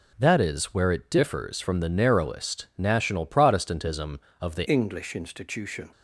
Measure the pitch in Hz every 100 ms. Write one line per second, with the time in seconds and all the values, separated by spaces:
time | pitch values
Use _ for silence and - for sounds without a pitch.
0 | _ - 139 180 87 73 - 95 92 87
1 | - - - 67 50 - - 90 82 87
2 | 123 107 73 - - - - - 98 110
3 | - 95 80 143 143 98 - 82 82 76
4 | 76 71 _ _ 87 80 82 143 104 90
5 | - 101 82 - - 113 101 - 80 _